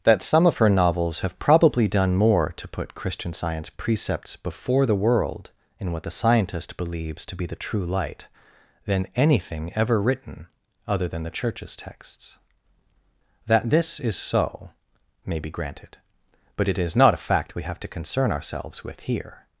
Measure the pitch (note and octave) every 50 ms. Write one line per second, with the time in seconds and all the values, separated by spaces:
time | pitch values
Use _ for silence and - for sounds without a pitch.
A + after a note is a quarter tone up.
0 | _ A#2 A2 F#2 - - - D#3+ F3 F3 - - A#2 G#2 G2+ F#2+ F2+ F2 E2+ F2
1 | E2+ E2+ E2 - - F2+ - _ - - D3+ D#3+ E3+ D#3 - B2 A2+ G2 - G2+
2 | F#2+ F#2 F2+ F#2 G#2 A2+ G#2 F2 D#2 D#2+ - - - F2+ - - - - - -
3 | - F#2 - - - F2 E2+ - - E2 E2 D#2+ D#2 - _ - - - A2+ G#2
4 | - - F2+ D#2 - - - - - F2 - - - - B2+ C3+ C3+ A#2 G#2+ F#2+
5 | G2 A#2 B2 G#2+ D#2+ C#2+ - F2 F#2 - _ _ _ _ _ _ G2 F2+ E2+ D#2+
6 | - G2 - - - A2+ A#2+ A#2 G2 F2 - E2+ - - - - F2+ E2+ E2+ E2
7 | D#2+ D#2+ D#2 - - - F#2 F2+ F2+ D#2+ D#2+ - - - - G#2 F2+ E2+ F#2+ F#2+
8 | E2 - - - - - _ _ _ _ _ _ _ _ _ _ _ - G2 F#2
9 | F#2+ - _ B2 C#3 D#3+ D3 F#2+ - - D#2+ D#2 D#2+ E2+ - G#2+ A2+ A2 A#2+ G#2
10 | G2+ A#2+ C3 - _ - - D#2+ E2 _ _ _ _ _ _ _ _ - G#2 F#2
11 | F2+ E2+ F2 E2 D#2+ E2 - - - A#2+ - - - - - - - F#2+ - _
12 | - - - - - - - _ _ _ _ _ _ _ _ _ _ _ _ _
13 | _ _ _ _ _ _ _ _ _ A2 A2+ A2+ A#2+ A#2 C3+ E3 E3 - - -
14 | - A#2 G#2 - - - - A2 E2 - - - F2+ F2 _ _ _ _ _ _
15 | _ _ _ _ _ F#2+ E2+ D#2+ D#2 D#2+ D#2+ - D#2 D2 C#2+ - - - - _
16 | _ _ _ _ _ _ _ _ _ _ _ - G2+ G2 F2 F#2 F2+ E2 - A#2
17 | C3+ A#2+ F2+ - - - G2 E2 D2+ - - F2 D2+ E2+ E2+ - - - - E2+
18 | E2 - - C3 C3+ A2+ D#2+ D2 - - - C#2 - - - - - D#2+ - -
19 | - - B2 F#2+ - - - - _ _ _ _